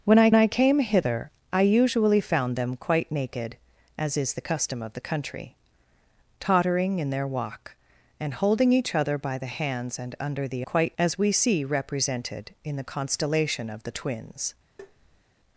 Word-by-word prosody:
When 215 +1 +8
I 225 0 +8
I 220 0 +8
came 260 +6 +4
hither, 175 - +1 0.2
I 185 - +3
usually 215 0 +5
found 130 -9 0
them 125 0 -3
quite 165 +4 0
naked, 125 -5 -5 0.4
as 150 -1 -2
is 135 -4 0
the - - -8
custom 140 -6 -2
of 110 -1 -9
the 125 - -9
country, 150 -1 -6 0.9
tottering 180 0 +2
in 145 -5 -2
their 135 0 -2
walk, 125 -5 -7 0.4
and 150 -2 -5
holding 220 - +3
each 255 -7 +1
other 145 -1 +1
by 135 -1 -4
the 130 0 -8
hands 125 -3 -4
and 125 0 -8
under 140 -1 -4
the 125 0 -6
quite, 165 +5 0
as 175 0 +1
we 205 +1 +3
see 195 - +3
represented 135 -6 -3
in 150 -2 -5
the 135 - -6
constellation 145 -2 -1
of 110 +1 -11
the 120 - -8
Twins. 120 -3 -6
145 Hz, 165 wpm, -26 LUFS, 130-190 Hz, 0.9 s, When